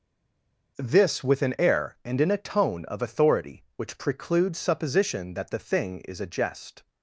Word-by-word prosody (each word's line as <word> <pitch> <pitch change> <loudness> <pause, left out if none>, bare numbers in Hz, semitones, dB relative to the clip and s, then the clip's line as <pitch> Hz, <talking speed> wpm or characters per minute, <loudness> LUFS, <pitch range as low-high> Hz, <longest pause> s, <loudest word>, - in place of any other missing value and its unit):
This 140 - +4
with 140 +2 +2
an 130 -2 +1
air 175 - +2
and 125 +3 -3
in 160 +7 +4
a 205 0 -1
tone 195 - 0
of - - -8
authority, 120 - +1
which - - -8
precludes 170 0 -1
supposition 155 - 0
that - - -7
the - - -3
thing 95 -1 -2
is 95 +1 -12
a 100 - -4
jest. 85 - -5
140 Hz, 160 wpm, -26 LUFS, 105-175 Hz, -, This